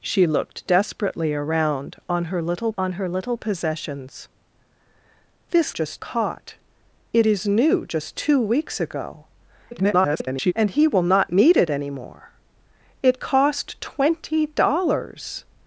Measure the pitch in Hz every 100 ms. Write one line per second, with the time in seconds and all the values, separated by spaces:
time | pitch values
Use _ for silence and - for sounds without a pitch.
0 | - - 170 147 - - - 180 208 -
1 | 208 - 160 147 147 160 156 139 143 -
2 | - 175 165 180 165 175 233 214 185 180
3 | 185 185 240 240 220 190 160 151 - 143
4 | 131 - - _ _ _ _ _ _ _
5 | _ _ _ _ _ 339 311 - 156 -
6 | - 233 202 - - - _ _ _ _
7 | _ 233 220 202 208 208 302 175 - 160
8 | - - - 285 208 254 - - 160 143
9 | 80 151 - _ _ _ _ - 190 180
10 | 190 - - 135 185 226 214 220 311 208
11 | 175 196 - 180 277 339 165 143 143 139
12 | 120 - - _ _ _ _ _ _ _
13 | 262 254 - 269 277 277 - - - -
14 | 285 330 - 311 302 - 190 302 359 143
15 | - - - - _ _